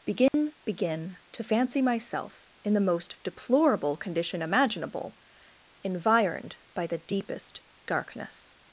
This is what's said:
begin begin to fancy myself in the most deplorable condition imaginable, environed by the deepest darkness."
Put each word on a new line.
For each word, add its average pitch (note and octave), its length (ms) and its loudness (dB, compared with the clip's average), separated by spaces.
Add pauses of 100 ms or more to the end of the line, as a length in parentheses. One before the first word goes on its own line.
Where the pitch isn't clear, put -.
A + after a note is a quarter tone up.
begin C4+ 480 2 (140)
begin E3+ 520 -4 (140)
to - 120 -8
fancy B3 380 2
myself - 680 -2 (140)
in G#3 100 2
the G#3 80 4
most F3 420 0
deplorable A3+ 720 2
condition E3+ 460 -4
imaginable, F3+ 760 -2 (680)
environed G3 720 2 (180)
by E3+ 140 -4
the E3 120 -4
deepest - 640 -4 (240)
darkness." - 720 -6 (180)